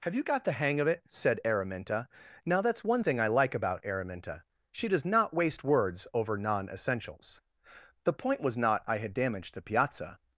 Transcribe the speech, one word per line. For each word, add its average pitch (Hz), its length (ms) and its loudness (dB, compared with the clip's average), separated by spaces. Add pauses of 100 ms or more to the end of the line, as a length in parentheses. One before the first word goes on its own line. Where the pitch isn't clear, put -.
"Have 175 120 -2
you 269 80 0
got 285 220 0
the 170 80 0
hang 143 260 2
of 147 80 4
it?" 170 200 0
said - 380 2
Araminta. 101 600 0 (360)
Now 180 180 2
that's 226 220 0
one 233 200 2
thing 139 180 2
I 110 80 4
like 131 260 4
about 98 320 -2
Araminta. 90 580 -6 (280)
She - 160 -4
does 175 180 0
not 208 280 2
waste 165 320 0
words 104 480 2
over 107 240 0
non 101 320 0
essentials. - 720 -6 (640)
The 170 80 4
point 269 280 -2
was 120 160 0
not 113 300 2
I 107 120 0
had 107 140 -6
damaged 117 420 -2
the - 60 -8
piazza. 104 580 -2 (180)